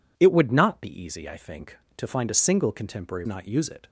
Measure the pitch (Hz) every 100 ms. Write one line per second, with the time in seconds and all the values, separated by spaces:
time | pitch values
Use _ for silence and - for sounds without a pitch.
0 | _ _ 185 170 131 131 208 - - -
1 | 85 85 76 - - 76 - - _ -
2 | 117 131 113 107 - 190 131 - 104 107
3 | 90 90 87 95 87 123 160 - _